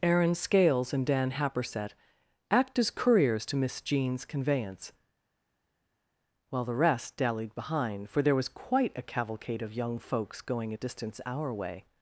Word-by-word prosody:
Aaron 175 0 +5
Scales 170 -8 +4
and 135 -2 +1
Dan 130 -2 +2
Happersett 125 -7 -3 0.6
act 255 0 +4
as 235 - +4
couriers 140 - +4
to 140 - -3
Miss 130 -2 -1
Jean's 130 -3 -1
conveyance, 135 - -2 1.6
while 125 -2 -2
the 120 - -3
rest 140 -2 +2
dallied 115 -4 -1
behind, 110 -11 -3
for 145 +8 +1
there 145 -1 +5
was 130 -1 0
quite 255 -2 0
a - - -7
cavalcade 115 -1 -4
of 110 -2 -6
young 120 0 -3
folks 115 -6 -4
going 115 -3 -4
a 110 - -5
distance 120 -1 -7
our 130 +1 -4
way. 95 -2 -6
125 Hz, 155 wpm, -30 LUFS, 115-145 Hz, 1.6 s, Aaron